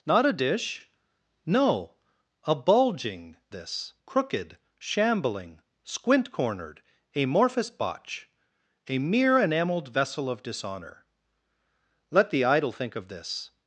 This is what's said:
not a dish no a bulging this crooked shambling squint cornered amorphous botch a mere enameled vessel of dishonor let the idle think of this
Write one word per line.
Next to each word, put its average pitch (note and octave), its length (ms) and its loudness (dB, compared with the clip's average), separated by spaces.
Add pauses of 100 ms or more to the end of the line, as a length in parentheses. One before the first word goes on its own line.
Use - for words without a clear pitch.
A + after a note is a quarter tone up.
not G3+ 200 4
a C#4+ 80 2
dish C#3+ 560 -2 (560)
no D#3+ 480 2 (520)
a D#3 100 2
bulging C3 840 2 (140)
this - 420 -12 (140)
crooked B2 520 -2 (200)
shambling A#2+ 840 -2 (220)
squint - 480 0
cornered F#2 500 -4 (340)
amorphous F#3+ 540 2
botch - 600 -8 (580)
a C3 100 -4
mere B3+ 420 2
enameled E3+ 480 0
vessel C3+ 420 -2
of A#2+ 120 -6
dishonor G2 600 -10 (1040)
let G3+ 200 4
the C3+ 140 2
idle C#3 280 2
think A#2+ 240 -8
of F#2+ 120 -10
this - 420 -12 (160)